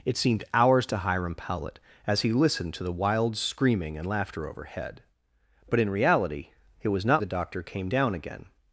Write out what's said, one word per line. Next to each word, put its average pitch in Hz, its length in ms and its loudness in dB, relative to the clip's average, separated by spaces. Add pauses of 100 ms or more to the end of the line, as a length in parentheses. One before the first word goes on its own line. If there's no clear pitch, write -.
It 127 120 0
seemed 117 260 2 (100)
hours 123 340 6
to 110 100 -2
Hiram 90 380 -2
Powlett, - 440 -8 (280)
as 104 140 0
he 110 120 0
listened 113 420 2
to - 80 -8
the 90 80 -2
wild 107 460 0
screaming 92 600 0
and 80 100 -6
laughter 95 400 -4
overhead, - 560 -10 (680)
but 117 100 2
in 107 100 2
reality 98 600 2 (320)
it 110 80 0
was 98 160 0
not 135 180 4
the 101 80 -2
doctor 90 360 -4
came 95 280 -6
down 127 260 2
again. 80 320 -10 (260)